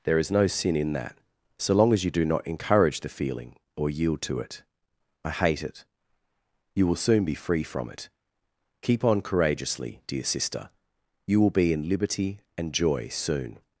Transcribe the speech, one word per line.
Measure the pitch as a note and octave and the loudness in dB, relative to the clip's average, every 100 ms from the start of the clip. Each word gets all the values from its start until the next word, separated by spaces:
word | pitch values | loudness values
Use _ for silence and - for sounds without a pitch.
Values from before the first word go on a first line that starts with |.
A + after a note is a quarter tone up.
"There | - D#2+ | 2 2
is | D#2+ | 2
no | G2+ G2 | 2 2
sin | - F#2 | 2 0
in | D#2 D2+ | 0 0
that, | D2 A#1 - _ _ _ _ | -4 -6 -14 _ _ _ _
so | - | 0
long | G2 A2+ | 4 6
as | G#2+ | 4
you | F2+ | 2
do | E2+ | 0
not | D#2+ D#2+ | 0 0
encourage | - E2 - G#2 E2 - | -2 -8 2 4 4 0
the | C#2+ | -10
feeling, | - C#2 B1 A#1+ - _ | -6 -6 -6 -10 -20 _
or | - D2+ | -4 -4
yield | D2 E2 D2+ | 0 -2 -2
to | - B1+ | -4 -6
it." | G#1+ - _ _ _ _ _ _ | -6 -14 _ _ _ _ _ _
"I | D2+ | -8
hate | - F2 D2+ | 0 0 0
it." | D2+ - _ _ _ _ _ _ _ _ _ | -6 -12 _ _ _ _ _ _ _ _ _
"You | - | 0
will | F2+ | 2
soon | F2 - A2 | 2 4 4
be | F2 | 2
free | C#2+ - E2 | -4 0 -2
from | D2+ C#2+ A#1 | 0 -6 -8
it. | - - _ _ _ _ _ _ _ | -12 -18 _ _ _ _ _ _ _
Keep | - A#2+ | -2 2
on | B2 G#2 | 2 2
courageously, | - F2+ D#2+ D2 C#2 - A#1+ G#1+ - | 0 2 2 0 -4 -6 -8 -10 -8
dear | C2+ | -6
sister. | B1+ C2+ - - - _ _ _ _ _ | -4 -4 -4 -6 -12 _ _ _ _ _
You | - G#2 | 0 4
will | G#2 | 4
be | F#2+ F2 | 4 2
in | D#2 D#2 | 0 -2
liberty | F#2+ G2+ - G2 G2+ _ - | -2 -2 -2 -4 -6 _ -8
and | E2 | -6
joy | C#2+ E2+ C#2 A#1 | 0 0 0 -4
soon." | - - D2 B1 - _ _ | -6 -4 -4 -4 -14 _ _